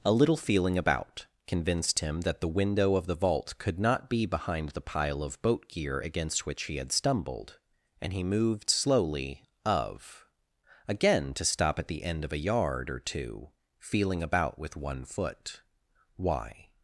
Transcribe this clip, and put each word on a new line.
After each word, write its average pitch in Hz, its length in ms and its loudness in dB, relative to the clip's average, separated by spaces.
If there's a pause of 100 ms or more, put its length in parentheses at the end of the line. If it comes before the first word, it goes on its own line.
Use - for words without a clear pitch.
A 107 160 6
little 156 180 6
feeling 92 420 4
about - 480 0 (180)
convinced 85 540 0
him 80 220 -2
that 80 200 -2
the 87 60 0
window 98 480 4
of 90 100 0
the 87 100 -2
vault 82 440 0
could 87 180 -2
not 113 320 0
be 117 160 2
behind 80 440 -2
the - 120 -8
pile 73 400 -2
of 71 220 -6
boat - 260 0
gear 69 300 -4
against 80 480 -4
which - 180 -6
he 76 140 -6
had 65 160 -6
stumbled, 65 640 -2 (420)
and 92 140 -4
he 92 100 -2
moved 107 460 0
slowly 76 760 0 (220)
of! 58 580 -2 (640)
Again, 104 460 2
to - 100 -6
stop - 340 2
at 78 100 -6
the 82 160 -6
end 80 200 -2
of 76 80 -6
a 78 60 -2
yard 76 520 0
or 64 100 -6
two, 60 500 -8 (280)
feeling 92 460 0
about 80 340 0
with 76 200 -8
one 69 260 -6
foot. - 580 -6 (540)
"Why 62 540 -4 (140)